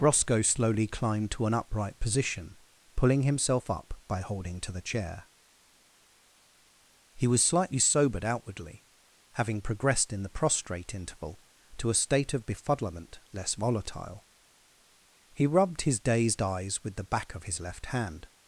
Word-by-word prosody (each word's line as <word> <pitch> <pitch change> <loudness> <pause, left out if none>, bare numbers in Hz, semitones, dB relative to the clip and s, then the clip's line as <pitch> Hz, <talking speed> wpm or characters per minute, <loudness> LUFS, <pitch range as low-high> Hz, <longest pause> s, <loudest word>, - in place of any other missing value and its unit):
Roscoe 135 -6 +6
slowly 110 -1 +3
climbed 110 -1 -2
to 115 +1 -2
an 110 - +1
upright 105 -2 -3
position, 115 - -1 0.4
pulling 130 +2 +4
himself 135 -2 +2
up - - -6
by - - -3
holding 95 -2 -7
to 105 - -7
the 90 -1 -9
chair. - - -6 1.9
He 125 - 0
was 120 -1 +6
slightly 175 -5 +3
sobered 130 -4 +5
outwardly, 115 -3 -6 0.5
having 115 -3 -2
progressed 120 +5 +2
in 100 -2 -6
the 95 - -11
prostrate 90 - 0
interval 90 -3 -11 0.4
to 115 - -1
a - - +6
state 140 +1 +2
of 130 -6 -4
befuddlement 100 - -4
less 95 -1 -2
volatile. 110 -1 -4 1.1
He 145 - +3
rubbed 175 +1 +3
his 140 -8 +2
dazed 115 -3 +2
eyes 95 +3 -2
with 105 -3 -7
the 100 -3 -10
back - - -3
of - - -12
his 95 -3 -3
left 90 +2 -11
hand. 110 - -5
110 Hz, 145 wpm, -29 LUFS, 100-130 Hz, 1.9 s, Roscoe